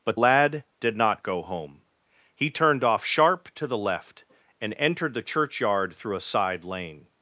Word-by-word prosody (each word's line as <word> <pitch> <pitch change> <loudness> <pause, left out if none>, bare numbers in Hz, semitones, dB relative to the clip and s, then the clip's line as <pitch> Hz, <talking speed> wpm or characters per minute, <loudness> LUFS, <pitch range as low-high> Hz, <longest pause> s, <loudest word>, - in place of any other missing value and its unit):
But 115 0 -2
lad 140 +5 +5 0.2
did 115 -2 0
not 110 -2 +2
go 90 -2 -4
home. 80 -5 -10 0.5
He 145 +2 0
turned 150 -3 +3
off 115 -2 +3
sharp 170 +4 +4
to 150 - -5
the 130 - -3
left, 100 -1 -5 0.4
and 105 0 -5
entered 160 -1 0
the 115 - -4
churchyard 100 - -1
through - - -6
a - - -7
side 90 -2 -1
lane. 90 -5 -10
115 Hz, 175 wpm, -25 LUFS, 95-150 Hz, 0.5 s, lad